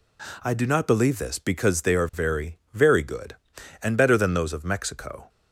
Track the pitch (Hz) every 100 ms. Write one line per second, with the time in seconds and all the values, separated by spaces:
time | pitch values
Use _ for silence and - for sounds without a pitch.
0 | _ _ - - 123 120 120 151 160 113
1 | 127 123 65 - - 90 110 85 95 90
2 | 85 - 80 78 80 82 _ 104 151 107
3 | 71 60 - - _ - - - 107 113
4 | 131 117 98 87 80 80 82 98 - -
5 | - - - _ _